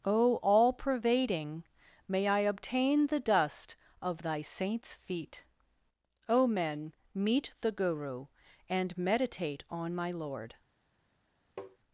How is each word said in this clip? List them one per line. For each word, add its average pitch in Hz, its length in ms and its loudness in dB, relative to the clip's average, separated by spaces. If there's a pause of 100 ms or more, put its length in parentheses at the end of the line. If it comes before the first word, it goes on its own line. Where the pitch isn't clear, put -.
O 226 340 4
All 220 360 6
pervading, 226 880 0 (440)
may 190 200 0
I 202 120 2
obtain 254 680 2
the 302 120 0
dust 190 560 0 (260)
of 165 220 -4
Thy 156 180 -2
saints 202 540 -6
feet! - 480 -8 (840)
O 254 200 4
men, 156 480 -2 (180)
meet 220 480 0
the 226 100 0
Guru 147 560 -4 (400)
and 185 300 -2
meditate 180 720 -2
on 170 240 -6
my 175 160 -4
Lord. 139 460 -8 (1400)